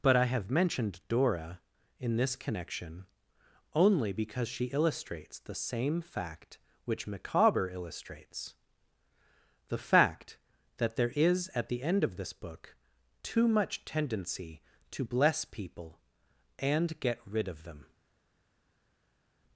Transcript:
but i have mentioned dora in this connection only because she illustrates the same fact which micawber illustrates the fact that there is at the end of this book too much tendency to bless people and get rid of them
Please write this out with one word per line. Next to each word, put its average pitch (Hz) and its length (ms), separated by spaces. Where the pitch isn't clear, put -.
but 131 140
i 123 100
have 120 240
mentioned 127 580
dora 90 520
in 120 180
this 127 180
connection 90 680
only 160 380
because 110 380
she - 160
illustrates 139 720
the - 160
same 139 460
fact - 560
which - 240
micawber 110 640
illustrates - 880
the 117 80
fact - 640
that 117 200
there 120 180
is 175 400
at 117 140
the 123 160
end 180 180
of 101 140
this 92 160
book - 440
too 233 240
much 214 380
tendency 98 760
to - 140
bless 135 420
people 87 560
and 160 400
get 120 260
rid 104 220
of 82 160
them 76 240